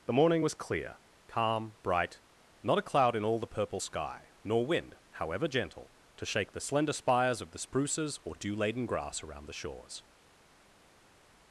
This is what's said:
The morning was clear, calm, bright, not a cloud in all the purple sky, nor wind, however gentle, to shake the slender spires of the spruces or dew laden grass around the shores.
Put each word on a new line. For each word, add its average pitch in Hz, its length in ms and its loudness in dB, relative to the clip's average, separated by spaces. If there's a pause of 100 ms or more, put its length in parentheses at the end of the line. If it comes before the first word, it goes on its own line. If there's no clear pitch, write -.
The 117 60 0
morning 165 280 6
was 156 160 0
clear, 67 400 -4 (320)
calm, 110 560 0
bright, 90 380 0 (420)
not 143 160 4
a 196 40 -2
cloud 123 340 4
in 104 80 0
all 113 120 2
the 110 120 -4
purple 101 320 -2
sky, 78 500 -6 (160)
nor 117 220 2
wind, 110 320 -2 (140)
however 92 360 -2
gentle, 123 460 -4 (240)
to - 80 -8
shake - 260 -2
the - 80 -8
slender 147 320 0
spires 123 480 2
of 87 120 -12
the - 60 -14
spruces 143 640 -2
or - 120 -8
dew 104 200 -4
laden 107 300 0
grass 78 400 -4
around 73 220 -12
the 73 80 -12
shores. - 500 -10 (1500)